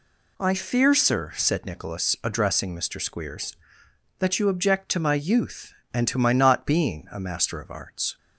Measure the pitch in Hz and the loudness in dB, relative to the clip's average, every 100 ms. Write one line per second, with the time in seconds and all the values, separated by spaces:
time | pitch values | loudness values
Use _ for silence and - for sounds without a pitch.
0 | _ _ _ _ 190 190 - 247 277 277 | _ _ _ _ 0 0 0 4 6 4
1 | - 101 76 - - 98 - 85 87 82 | 2 0 -2 -4 -2 -2 -4 -8 -8 -4
2 | - - 117 107 101 - 92 87 - - | -4 -2 -4 0 0 0 -4 -6 -8 -6
3 | - 87 76 73 - - - - - _ | -8 -6 -8 -8 -12 -12 -20 -20 -20 _
4 | _ _ 185 - 202 185 196 190 - 175 | _ _ -2 2 0 2 2 0 0 -2
5 | 160 147 151 240 139 - - - _ 120 | 0 0 2 2 2 -6 -18 -20 _ -2
6 | 120 131 120 123 135 127 - 160 143 78 | 0 2 2 6 6 4 2 2 2 -4
7 | - 104 92 85 - 78 - 62 - - | -10 -8 -6 -4 -4 -6 -10 -12 -14 -8
8 | - - _ | -8 -8 _